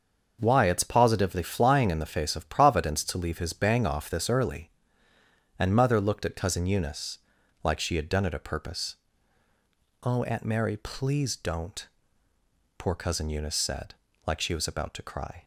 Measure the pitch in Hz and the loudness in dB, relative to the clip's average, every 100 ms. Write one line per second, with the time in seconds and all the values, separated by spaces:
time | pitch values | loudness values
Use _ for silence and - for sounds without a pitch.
0 | _ _ _ _ 107 135 95 90 - 120 | _ _ _ _ 4 6 4 2 2 6
1 | 120 110 95 92 - - 120 143 110 78 | 6 6 2 0 -6 2 4 6 4 0
2 | 78 - 76 78 - - 143 107 78 76 | -2 -4 -4 -6 -6 6 6 6 0 -4
3 | - 95 87 82 85 - 101 117 98 73 | -4 -4 -4 -4 -6 0 0 2 0 -2
4 | - 82 - 127 110 71 78 _ _ _ | -4 -4 0 0 0 -4 -14 _ _ _
5 | _ _ _ _ _ - 92 107 123 110 | _ _ _ _ _ -2 2 4 6 4
6 | 101 101 - - 95 87 87 98 73 - | 2 -2 -4 -2 -2 -2 0 0 -2 -8
7 | - - _ _ _ _ 80 76 - 85 | -12 -14 _ _ _ _ -2 -2 -2 -2
8 | 76 95 95 78 - 78 - 82 - - | 0 0 0 -4 -6 -8 -6 -8 -10 -12
9 | _ _ _ _ _ _ _ _ _ _ | _ _ _ _ _ _ _ _ _ _
10 | 123 123 117 117 110 110 107 107 - - | -2 -2 0 -2 -2 0 0 -4 -10 -6
11 | 135 147 131 - - 82 85 - - _ | -2 0 -2 -4 -4 -4 -6 -12 -16 _
12 | _ _ _ _ _ _ _ _ 101 85 | _ _ _ _ _ _ _ _ -4 -2
13 | 92 80 78 76 76 - - 67 - - | -4 -2 -4 -4 -4 -4 -4 -6 -10 -18
14 | _ _ - 80 - 80 - 78 76 - | _ _ -6 -4 -4 -4 -4 -6 -8 -10
15 | - - - - | -10 -10 -10 -12